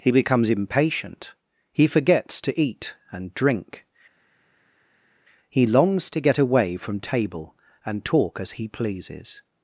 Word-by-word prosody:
He 130 - +3
becomes 125 -3 +3
impatient, 120 +9 -1 0.4
he 150 - +5
forgets 155 +3 +2
to - - -3
eat 140 -8 -2 0.2
and 90 0 -11
drink, 130 -9 -1 1.6
he 125 -2 +3
longs 170 - +3
to 160 - -3
get 145 0 +3
away 125 -10 +3
from 100 0 -7
table 100 - -4 0.3
and 105 -2 -6
talk - - +1
as - - -3
he 110 -1 -8
pleases. 105 -4 -6
125 Hz, 130 wpm, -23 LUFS, 105-145 Hz, 1.6 s, he